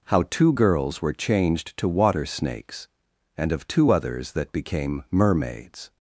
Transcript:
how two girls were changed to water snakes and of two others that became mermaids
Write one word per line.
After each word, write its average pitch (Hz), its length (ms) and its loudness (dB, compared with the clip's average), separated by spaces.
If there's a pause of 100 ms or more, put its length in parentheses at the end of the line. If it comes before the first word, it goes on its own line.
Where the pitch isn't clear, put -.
how 90 180 2
two 165 300 2
girls 85 500 0
were 76 120 -2
changed 87 640 -2
to 98 120 -2
water 87 360 2
snakes - 640 -8 (500)
and 80 140 -2
of 80 160 -4
two 151 240 4
others 64 420 0
that 76 200 -6
became 71 580 -4
mermaids 78 800 0 (220)